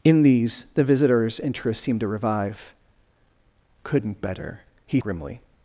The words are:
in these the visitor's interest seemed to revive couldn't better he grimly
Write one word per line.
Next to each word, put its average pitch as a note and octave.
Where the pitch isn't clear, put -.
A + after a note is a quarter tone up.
in D#3+
these A#2+
the D3+
visitor's B2+
interest B2
seemed A#2+
to G#2+
revive G#2
couldn't A2+
better F#2
he C3+
grimly F#2